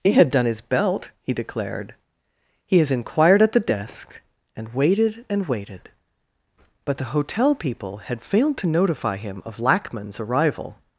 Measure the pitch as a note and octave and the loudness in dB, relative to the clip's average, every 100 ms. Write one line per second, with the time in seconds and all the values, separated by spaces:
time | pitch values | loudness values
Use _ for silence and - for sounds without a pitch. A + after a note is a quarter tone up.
0 | - C4+ D3 C3 A#2+ A2 _ B2+ G3 G3 | 4 6 6 4 0 -2 _ 0 0 -2
1 | - _ - A#2+ A2+ A2+ G2+ G2+ G2+ - | -8 _ -6 -4 -4 -6 -6 -8 -10 -16
2 | _ _ _ _ _ _ _ F3+ C#3+ B2+ | _ _ _ _ _ _ _ 2 2 0
3 | A#2 - D#3+ G3 G#3+ A3+ G3+ G#2 G2 - | -2 2 4 6 4 2 0 -4 -4 -12
4 | - - _ _ _ - A2+ A#2+ D3 G3 | -16 -20 _ _ _ -14 -8 0 2 2
5 | A3 A3 - G3+ E3+ A2+ G2+ F#2+ - _ | 0 -2 -6 -6 -4 -6 -6 -16 -18 _
6 | _ _ _ _ _ _ _ _ - C3+ | _ _ _ _ _ _ _ _ -6 -4
7 | A#2+ D3 C#3+ - C#4 C#4 D3+ A#2 G2 G#2+ | -2 -2 -2 0 0 2 -4 -6 -8 -10
8 | - A#2+ - G3+ D4+ C#4 F3 D#3+ F#3+ D3+ | -8 -8 0 2 2 0 0 2 0 0
9 | A#2 G2 G#2+ G2 A2+ G#2+ A#2+ F3+ - A2 | -2 -4 -6 -10 -12 -2 0 0 -2 -10
10 | G#2 G2+ G#2+ B2 D#3+ - F#2+ G#2 _ | -10 -8 -2 0 0 -2 -12 -14 _